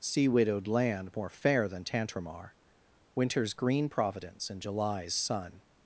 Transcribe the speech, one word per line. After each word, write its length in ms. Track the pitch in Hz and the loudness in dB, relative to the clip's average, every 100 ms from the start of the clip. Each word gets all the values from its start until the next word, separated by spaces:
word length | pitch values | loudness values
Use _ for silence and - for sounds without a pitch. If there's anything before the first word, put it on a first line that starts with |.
Sea 240 | - - 139 | 0 2 4
widowed 400 | 120 107 101 98 | 6 4 2 2
land 480 | 113 123 98 95 | 2 2 0 -4
more 140 | - 95 | -6 -6
fair 380 | - 143 135 104 | 0 2 4 2
than 160 | 90 | -4
Tantramar! 680 | 90 117 110 98 85 82 92 - _ _ _ _ _ | -4 -2 -2 -4 -6 -10 -14 -18 _ _ _ _ _
Winter's 400 | - 127 - 107 | -2 0 0 -2
green 340 | - 123 139 147 | 0 0 2 0
providence 640 | - 104 98 90 - - | 0 0 -2 -12 -10 -10
and 120 | 98 | -6
July's 520 | 101 101 104 101 85 | -4 0 0 -2 -4
sun! 500 | - - 110 87 92 _ _ | -4 -2 -2 -4 -14 _ _